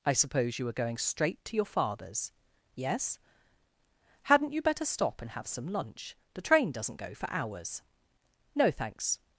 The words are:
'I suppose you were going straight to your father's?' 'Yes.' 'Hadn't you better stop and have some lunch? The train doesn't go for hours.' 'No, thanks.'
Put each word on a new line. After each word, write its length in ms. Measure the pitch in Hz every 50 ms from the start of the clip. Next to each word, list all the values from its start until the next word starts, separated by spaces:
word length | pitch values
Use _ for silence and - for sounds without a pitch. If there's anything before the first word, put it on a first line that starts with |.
| _
'I 80 | 147 139
suppose 460 | - - 135 - 143 120 120 117 -
you 60 | 127
were 80 | 120 113
going 240 | - 120 117 117
straight 460 | - - - - - 156 156 - _ _
to 100 | - -
your 100 | 214 208
father's?' 680 | - - 196 139 107 104 - - 87 101 - - - _ _ _ _ _ _ _ _ _
'Yes.' 460 | 123 127 131 180 262 - - - - _ _ _ _ _ _ _ _ _ _ _ _ _ _ _ _ _ _ _ _ _
'Hadn't 280 | - 285 285 294 277
you 100 | 277 311
better 220 | - 311 302 - 311
stop 380 | - - - 185 113 - -
and 80 | 113 113
have 160 | - 117 113
some 220 | - - 127 123 170
lunch? 480 | 202 196 123 113 - - - - - _ _ _ _
The 80 | -
train 300 | - - 214 320 254 165
doesn't 260 | 127 113 104 - - -
go 160 | 98 - 110
for 160 | - - -
hours.' 520 | - 170 127 110 101 87 85 - - - _ _ _ _ _ _ _ _ _ _ _ _ _ _ _
'No, 160 | 285 277 190
thanks.' 480 | - - 123 107 - - - - - - _ _ _